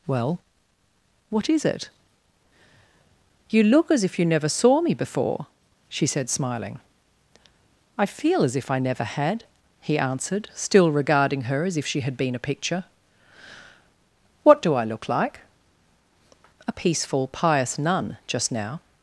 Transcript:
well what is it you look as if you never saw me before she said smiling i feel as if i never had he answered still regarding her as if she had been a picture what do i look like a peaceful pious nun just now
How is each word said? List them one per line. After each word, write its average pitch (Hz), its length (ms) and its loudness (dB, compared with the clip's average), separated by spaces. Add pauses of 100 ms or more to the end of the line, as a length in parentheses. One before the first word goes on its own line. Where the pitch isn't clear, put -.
well 135 340 -2 (880)
what 214 200 -2
is 311 160 0
it - 240 -2 (1600)
you 220 140 4
look 277 280 4
as 262 120 4
if 180 140 -2
you 175 80 2
never 156 240 2
saw 262 320 4
me 339 120 0
before - 540 -4 (420)
she - 180 -2
said 135 220 -2
smiling 117 500 -6 (1160)
i 208 80 2
feel 311 380 0
as 127 120 0
if 135 160 -4
i 131 80 0
never 127 240 -2
had 151 400 -4 (360)
he 151 180 -2
answered 139 580 -4
still 175 360 4
regarding 143 520 0
her 139 200 -2
as 180 140 -4
if 139 80 -4
she - 160 -4
had 127 140 -4
been 127 200 -2
a 120 40 -8
picture - 460 -6 (1600)
what - 180 8
do 165 120 2
i 120 120 0
look 113 240 -6
like 156 320 -2 (1300)
a 233 40 -6
peaceful 151 580 -2
pious 147 520 0
nun 143 480 -2
just - 260 -4
now 117 280 -6 (220)